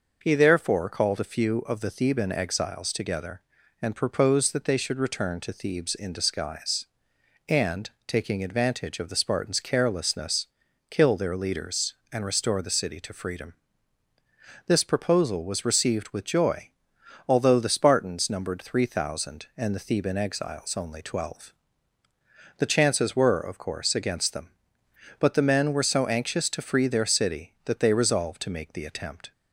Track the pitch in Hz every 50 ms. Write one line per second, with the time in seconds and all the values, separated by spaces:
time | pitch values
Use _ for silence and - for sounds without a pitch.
0 | _ _ _ _ - 165 151 143 147 151 170 160 - - 107 87 85 98 - -
1 | 110 104 101 - 101 - - 120 113 110 110 113 - - 120 110 110 101 - -
2 | 127 131 139 123 104 92 92 82 92 90 - - 82 - 92 90 90 - - -
3 | 101 - 87 80 85 87 85 - _ _ _ _ _ _ _ _ - 113 107 -
4 | 135 123 - - 139 135 135 139 135 - - 143 _ - 135 127 - - 131 131
5 | 131 127 - - 104 90 87 87 - - 90 - - 101 92 90 85 - - -
6 | 98 95 85 - - - - 101 80 73 78 80 - - - - - _ _ _
7 | _ _ _ _ _ _ _ _ _ - 156 147 113 87 85 92 107 - _ _
8 | _ - - 113 - - 107 95 98 90 95 120 120 127 120 - - 85 - -
9 | 87 82 95 - - - 104 90 - 107 98 - - - - 127 127 120 98 85
10 | 80 - - - 78 80 - - - _ _ _ _ _ _ _ _ _ - -
11 | 156 135 107 85 98 87 87 92 95 95 92 78 - 90 - - - - - _
12 | _ _ - 113 104 98 - - - 120 104 95 87 92 - - - 82 80 85
13 | - - 90 - - 92 90 87 - 85 - _ _ _ _ _ _ _ _ _
14 | _ _ _ _ _ _ _ _ - - - - _ - 175 160 - - 160 -
15 | - - 170 180 170 123 101 85 82 95 98 - - 120 110 - - 123 113 107
16 | - - - 104 - - - 170 170 113 - - - _ _ _ _ _ _ _
17 | _ - - - - - 131 123 123 131 127 123 110 110 - - - 143 135 104
18 | - 92 87 87 - - 107 95 95 95 90 87 - - - 123 123 - - -
19 | 73 76 78 78 - 71 73 78 - _ _ - 123 107 101 92 - - 117 104
20 | 90 98 92 98 104 98 - - - - 78 76 - - - 104 87 82 78 80
21 | - - - 92 82 82 - _ - - _ _ _ _ _ _ _ _ _ _
22 | _ _ _ _ _ _ _ - - - _ _ 139 - - - 151 147 131 -
23 | 123 104 - 131 131 127 98 82 87 95 92 _ - 95 78 80 80 - - 110
24 | 92 101 87 80 - - - 78 85 _ _ _ _ _ _ _ _ _ _ _
25 | - - - _ - 143 - 156 143 139 135 139 143 151 143 143 135 - - 139
26 | 131 - 113 117 123 - - 175 - - - - - - - 131 131 127 123 113
27 | 110 - - - 113 92 82 76 80 - _ _ _ - 117 _ - 113 107 113
28 | 120 107 117 92 85 80 78 - - 98 90 80 76 _ - 87 76 73 _ -
29 | 98 80 71 - - - _ _ _ _